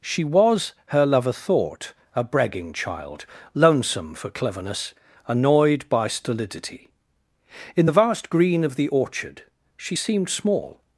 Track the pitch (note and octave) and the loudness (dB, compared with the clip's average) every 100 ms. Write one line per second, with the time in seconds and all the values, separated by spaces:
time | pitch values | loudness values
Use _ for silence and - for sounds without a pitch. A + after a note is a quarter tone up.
0 | - - D3+ F3 A3+ A3+ - _ _ D3 | -6 -4 2 4 4 2 -4 _ _ 2
1 | C#3+ C3+ B2 - - E3+ E2 D2+ - _ | 4 4 2 -4 0 0 0 -6 -18 _
2 | _ B2 A#2+ C#3 A2+ G2 E2+ D2+ - D#2+ | _ -6 -2 0 0 -2 -10 -8 -8 -8
3 | D2 D2 - - - C#3 D#3+ D3 A#2 - | -10 -14 -16 -20 -10 4 4 4 0 -6
4 | D#2+ D#2+ G2+ - A#2+ F#2+ F#2 G#2 - _ | -8 -12 -12 -6 -6 -4 -8 -8 -8 _
5 | _ _ - A#2+ C3+ D3 D3+ D3 - A#2+ | _ _ -4 2 4 6 4 2 0 0
6 | G#2+ - - A2+ G#2 - - - _ _ | 0 -4 -6 -6 -6 -8 -14 -16 _ _
7 | _ _ _ _ _ - - - E3 D#3+ | _ _ _ _ _ -20 -6 2 4 4
8 | A#3 G#3+ - E3 F3+ E3+ D#3 C3 C#3+ C#3 | 2 -2 -2 2 4 2 0 -2 0 0
9 | B2 - C#2+ C#2+ - _ _ _ - F3 | -2 -6 -12 -16 -20 _ _ _ -8 -4
10 | - G#3 F3 - G#3 G3 C#2 - _ | -2 -2 -2 -2 0 -2 -4 -18 _